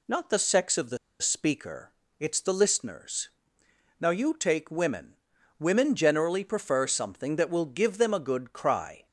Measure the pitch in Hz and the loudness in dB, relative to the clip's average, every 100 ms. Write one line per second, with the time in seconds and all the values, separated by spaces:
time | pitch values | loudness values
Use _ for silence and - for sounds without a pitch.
0 | - 247 - 208 - 185 180 - 123 120 | -2 -4 0 0 4 2 2 -2 -2 -8
1 | _ _ - - 156 139 - 67 - _ | _ _ -2 0 0 -2 -6 -14 -16 _
2 | _ _ 156 - - 190 202 - 113 82 | _ _ -4 -2 -2 2 2 2 -4 -12
3 | - - - _ _ _ _ _ _ _ | -10 -8 -10 _ _ _ _ _ _ _
4 | 170 180 285 320 185 160 - 160 170 95 | -2 0 -2 0 0 0 -2 -2 0 -2
5 | - _ _ _ _ _ 156 208 285 226 | -10 _ _ _ _ _ 2 4 2 4
6 | 156 151 165 185 196 208 - 131 131 - | 4 4 0 -2 -4 -6 0 0 2 -2
7 | 107 98 135 156 165 170 156 127 226 196 | -4 -6 -4 0 0 0 -2 0 0 2
8 | 233 202 131 127 123 - 147 107 76 78 | 0 0 -2 -4 -4 -2 0 0 -4 -16
9 | _ | _